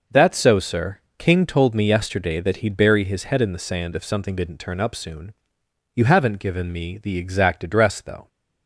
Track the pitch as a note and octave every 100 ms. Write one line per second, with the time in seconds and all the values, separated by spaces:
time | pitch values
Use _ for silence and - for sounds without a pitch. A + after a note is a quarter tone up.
0 | _ C3+ E3+ - B2+ G2+ - E2+ F2 G2+
1 | _ _ - F3+ F3 C#3+ C3 A2 G#2 G#2+
2 | - G2+ F2 D#2+ F#2+ F#2 A2 G2 G#2 G#2+
3 | G2 G2 - C3+ G#2+ F2 - F2+ E2+ F2
4 | - G#2 G2 F#2 F2 D2+ - G2+ A#2 -
5 | - D#2+ F#2 _ _ _ _ _ _ -
6 | A#2 F#3 B2+ G2 G2+ F2+ F2 E2+ E2+ F#2
7 | G#2 F2+ F#2 F#2 F#2 - F2 G#2 G#2+ -
8 | - - - _ _ _